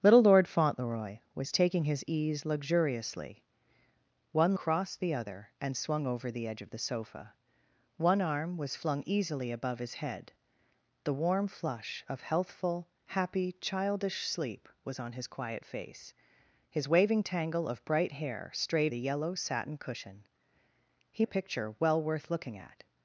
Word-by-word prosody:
Little 235 +5 +12
Lord 190 -3 +10
Fauntleroy 115 - 0 0.2
was 135 +1 -4
taking 180 -1 +4
his 145 -2 0
ease 155 -2 0
luxuriously. 150 -5 0 0.9
One 165 +5 +5
crossed 185 0 0
the 175 -4 0
other 105 -5 -7
and 135 -1 -3
swung 150 +1 -1
over 125 0 -3
the 115 -1 -4
edge 110 -1 -6
of - - -13
the 115 - -9
sofa; 115 -1 -5 0.6
one 180 +4 +5
arm 160 0 -1
was 145 -4 -3
flung 145 -3 -2
easily 160 -11 0
above 125 +1 -3
his 120 -1 -7
head; - - -6 0.7
the 145 - +1
warm 180 +7 +2
flush 145 - -5
of 135 -2 -6
healthful, 175 0 -1 0.3
happy, 185 -1 0
childish 195 0 -1
sleep 135 - -3 0.2
was 135 -1 -6
on 120 -1 -6
his 125 0 -7
quiet 115 -5 -6
face; - - -10 0.5
his 145 -2 -2
waving 205 +7 +6
tangle 170 -3 -1
of 120 - -5
bright 155 0 +2
hair 140 -7 -6
strayed 155 -2 +2
the 120 -1 -5
yellow 150 +6 -1
satin 150 -4 -2
cushion. 105 -7 -9 0.9
He 225 0 +2
a 225 -3 +2
picture 110 - -3
well 160 0 +4
worth 155 +1 -3
looking 130 -10 -3
at. 95 - -18
155 Hz, 155 wpm, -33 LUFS, 125-175 Hz, 0.9 s, Little